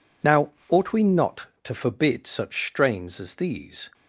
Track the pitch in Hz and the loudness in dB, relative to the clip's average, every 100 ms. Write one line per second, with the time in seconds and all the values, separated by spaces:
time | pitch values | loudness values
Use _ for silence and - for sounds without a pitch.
0 | _ _ 151 151 - _ _ 170 190 220 | _ _ 4 4 2 _ _ 0 2 2
1 | 208 180 120 - - _ - 120 127 104 | 4 4 2 -4 -20 _ -12 -4 -4 0
2 | 156 113 - - 104 - - - 135 98 | 0 0 -6 -8 -8 -6 -6 0 0 0
3 | 90 - 92 - 180 92 67 - - _ | -8 -12 -14 -6 -6 -6 -12 -16 -18 _